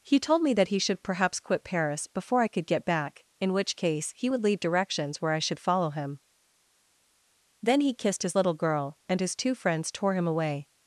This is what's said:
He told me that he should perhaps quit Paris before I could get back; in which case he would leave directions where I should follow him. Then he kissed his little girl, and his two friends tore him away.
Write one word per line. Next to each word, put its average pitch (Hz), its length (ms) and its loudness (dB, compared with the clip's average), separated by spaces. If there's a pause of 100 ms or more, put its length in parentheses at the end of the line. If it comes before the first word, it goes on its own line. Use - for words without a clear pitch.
He - 180 2
told 320 220 2
me 285 120 2
that 196 160 4
he 196 100 0
should - 240 -2
perhaps 185 360 0
quit - 240 -2
Paris 151 440 -2
before 247 340 0
I 226 60 2
could 170 180 -4
get - 200 0
back; 151 400 -2 (140)
in 190 140 0
which 190 220 0
case 156 400 -2
he 247 140 -4
would 262 140 0
leave 208 180 2
directions 170 600 -2
where 160 120 0
I 156 60 0
should 156 220 -4
follow 180 300 0
him. 143 300 -8 (1400)
Then 247 180 4
he 285 140 2
kissed - 280 -2
his 185 160 -2
little 185 180 4
girl, 151 440 -2 (100)
and 185 120 0
his 185 160 -2
two 254 180 -2
friends 165 360 -2
tore 196 240 -2
him 180 140 0
away. 156 420 -2 (160)